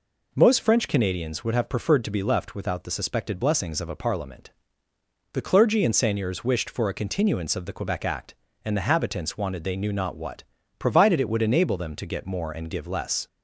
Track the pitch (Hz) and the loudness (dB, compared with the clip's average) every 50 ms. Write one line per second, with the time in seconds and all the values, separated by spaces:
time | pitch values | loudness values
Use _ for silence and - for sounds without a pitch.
0 | _ _ _ _ _ _ _ 127 160 233 269 - - - 226 240 - - - 135 | _ _ _ _ _ _ _ 6 8 8 8 6 4 4 4 4 4 2 2 4
1 | 113 95 92 87 82 78 78 - - 113 113 123 117 - - 120 - - 156 131 | 4 4 2 0 -4 -6 -6 -4 -2 0 2 2 0 0 -2 -2 4 4 4 4
2 | 117 117 101 101 95 113 123 92 - - - 104 92 98 92 90 _ - - - | 4 0 -2 0 2 2 0 0 0 -4 -10 -6 -4 -2 -4 -4 _ -8 -6 -6
3 | 95 - - 113 - - 101 92 110 139 156 - - 85 78 76 90 82 80 - | -6 -4 -4 -4 -4 -4 -4 0 0 0 0 0 -2 -4 -6 -6 -6 -6 -8 -4
4 | - 120 104 85 73 67 62 55 - - _ _ _ _ _ _ _ _ _ _ | -2 -2 -2 -2 -4 -8 -12 -16 -20 -20 _ _ _ _ _ _ _ _ _ _
5 | _ _ _ _ _ _ - 135 - - - 196 226 220 214 220 185 120 110 - | _ _ _ _ _ _ -8 -6 -2 4 6 6 6 6 4 2 0 2 2 2
6 | - 110 101 101 98 90 92 - - 123 127 117 - - - - 113 98 92 - | 0 0 0 -2 -4 -4 -6 -4 0 0 0 0 -2 -4 -2 -2 -2 -2 -2 -4
7 | 107 101 - - 208 214 139 92 82 82 - 98 87 92 - - 95 98 90 - | -6 -4 -2 0 0 2 0 0 -2 -4 -4 -4 -4 -8 -8 -6 -4 -4 -4 -2
8 | - 92 76 67 - - - _ _ _ _ _ _ 110 107 101 87 117 156 170 | -2 -4 -4 -4 -8 -16 -20 _ _ _ _ _ _ -2 -2 0 0 0 0 0
9 | 139 104 - 95 80 - - - 104 95 92 87 80 95 92 95 101 107 101 101 | 0 -2 -4 -6 -6 -6 -6 -6 -6 -4 -4 -4 -4 -4 -4 -2 -2 -2 -2 -2
10 | 95 87 - 78 78 73 - - - _ _ _ _ _ _ _ - 127 107 160 | -2 -4 -4 -6 -8 -8 -8 -12 -18 _ _ _ _ _ _ _ -2 2 4 6
11 | 196 220 185 135 127 - 110 110 113 107 120 160 185 123 101 85 87 78 80 - | 6 6 4 2 2 0 0 0 2 2 4 2 2 2 0 -2 -2 -6 -6 -8
12 | - 82 90 76 - 92 95 90 82 78 78 80 82 82 82 85 73 87 92 85 | -6 -6 -6 -6 -4 -4 -4 -4 -4 -4 -6 -6 -6 -4 -6 -6 -6 -4 -6 -6
13 | 64 - - - - _ _ _ | -4 -4 -6 -6 -6 _ _ _